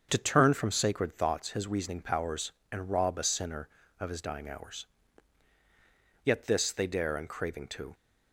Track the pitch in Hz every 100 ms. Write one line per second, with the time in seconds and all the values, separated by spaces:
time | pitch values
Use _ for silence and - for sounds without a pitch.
0 | _ 120 - 147 139 139 113 - 107 101
1 | 85 - 80 76 - - 101 101 87 87
2 | - 85 85 78 - _ _ 101 92 95
3 | 92 85 85 - 87 78 73 _ _ _
4 | 90 85 82 73 73 69 - - - _
5 | _ - _ _ _ _ _ _ _ _
6 | _ _ - 113 - 104 - - 95 92
7 | 80 73 78 - 85 76 69 - 67 -
8 | _ _ _